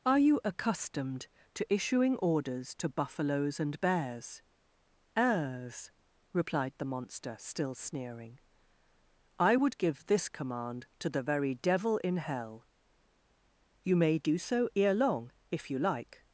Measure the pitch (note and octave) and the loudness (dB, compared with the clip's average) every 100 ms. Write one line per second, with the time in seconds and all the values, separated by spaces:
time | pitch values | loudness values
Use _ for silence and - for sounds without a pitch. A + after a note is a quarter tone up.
0 | C4 C#4 C#4+ D4 G3+ - A#3 F#3+ - - | 6 6 6 4 2 -2 -2 -2 -4 -4
1 | C3 C3 - _ _ - F3 G3+ - B3+ | -4 -6 -8 _ _ -6 0 0 2 4
2 | B3+ C4 F3+ D#3+ C#3 B2+ B2 - D#3+ - | 4 2 2 2 0 -6 -8 -6 -4 -2
3 | C#3+ - D3 C#3+ C#3+ C#3 D3+ D3 F3+ F3+ | -4 -2 0 0 0 -2 -4 0 0 2
4 | C3 A#2+ - - _ _ _ _ _ _ | -2 -8 -12 -18 _ _ _ _ _ _
5 | _ - B3 G3+ C#3 B2+ B2 - - _ | _ 0 2 2 0 -6 -10 -12 -18 _
6 | _ _ _ F3 E3 D#3 C3 - C3+ C3 | _ _ _ -2 0 0 -2 -4 -4 -4
7 | B2 - C3 A2+ - - C#3 B2+ - D3 | -6 -10 -10 -10 -8 -4 -4 -4 -8 -8
8 | B2 A#2 A#2 B2 _ _ _ _ _ _ | -8 -10 -14 -18 _ _ _ _ _ _
9 | _ _ _ - F3 B3 C#4 - E3+ C#3+ | _ _ _ 2 4 6 4 2 0 0
10 | - G3+ - - C3+ A#2+ A#2+ B2 - _ | 0 0 0 -6 -6 -4 -4 -8 -12 _
11 | E3 C#3+ B2+ D3 C#3 B2+ F3+ F3+ A3+ A3 | -4 -2 0 0 0 0 0 2 2 0
12 | F#3 F3+ D#3 C3 A2+ A2 _ _ _ _ | 0 -2 -2 -4 -6 -12 _ _ _ _
13 | _ _ _ _ _ _ _ _ F#3 F3+ | _ _ _ _ _ _ _ _ 0 4
14 | D#3+ D#3+ D#3 E3 - A#3+ B3 G3+ G3+ G3 | 4 2 0 -2 0 -2 0 2 2 2
15 | C4 C3+ A#2+ _ _ D#3+ - C3 F#3 C3 | 2 0 -6 _ _ -8 -6 -2 0 -2
16 | - - _ | -8 -20 _